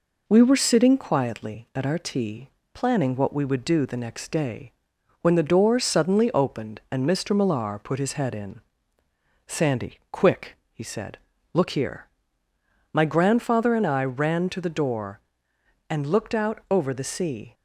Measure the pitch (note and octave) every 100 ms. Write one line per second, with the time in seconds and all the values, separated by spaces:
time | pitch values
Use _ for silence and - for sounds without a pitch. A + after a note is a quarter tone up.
0 | _ _ _ G#3+ B3 C4+ - A#3 B3 C4
1 | - D3+ A#2+ A2 A2 G#2+ A#2 C3+ C3+ D#3
2 | - C#3 A2 A2 C3+ _ _ - B3+ A#3+
3 | C3 B2+ C3+ D3 C#3 C3+ A#2 E3 C3 B2
4 | A#2 - - D#3+ C3+ G#2+ - _ _ _
5 | _ _ F3 F3 D#3 F3+ G#3 B3 - F3
6 | D#3+ G3+ A#3 C#3 C3 - A2 A2 _ C3
7 | C3+ F#3+ - G#3 G3 C#3 G#2 G#2 - C3+
8 | C#3 - C3 G#2+ G2+ - _ _ _ _
9 | _ _ _ _ - - D3+ B2 G2 -
10 | _ - F#3+ - - - _ - A2+ -
11 | F#2+ - _ _ _ D#3+ F3 D#3 A2+ -
12 | - _ _ _ _ _ _ _ _ D3+
13 | D#3 D#3 F#3 A#3 - A#3 A#3+ A3+ F#3+ C3+
14 | C3+ B2 D3+ E3+ F3+ F#3+ F3 D#3 C#3 A2+
15 | G2+ G2+ _ _ _ _ _ _ _ D#3
16 | C#3+ G3+ - A3+ G#3+ A3 _ F#3+ C3+ C3+
17 | C3 - F3 A2+ A2+ _